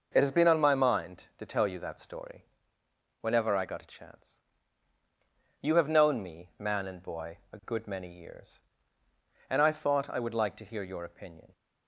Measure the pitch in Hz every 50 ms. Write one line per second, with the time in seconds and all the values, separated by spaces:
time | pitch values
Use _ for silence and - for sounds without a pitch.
0 | _ _ - - 143 139 135 170 170 170 165 156 151 143 139 135 135 127 110 95
1 | 82 87 92 - - _ _ - 107 - - 127 107 101 92 87 87 85 80 -
2 | - _ 87 80 - - - - _ _ _ _ _ _ _ _ _ _ _ _
3 | _ _ _ _ - 113 117 117 110 110 101 95 95 92 92 82 - - - -
4 | 87 82 85 _ _ - - _ _ _ _ _ _ _ _ _ _ _ _ _
5 | _ _ _ _ _ _ _ _ _ _ _ _ - 147 156 170 151 143 156 156
6 | 151 151 143 117 98 87 80 82 87 - _ _ 104 104 104 101 98 95 92 90
7 | 90 92 85 82 80 85 85 - _ _ - 104 _ - 117 110 107 107 98 95
8 | 92 87 87 87 82 - 50 - - - - - _ _ _ _ _ _ _ _
9 | _ _ _ _ _ _ _ _ _ _ 123 139 147 156 156 - - 147 143 139
10 | 135 - - 127 120 113 107 113 110 101 - - 110 - 117 107 98 92 92 87
11 | 87 85 _ - 101 90 82 82 - - - _ _ _ _ _ _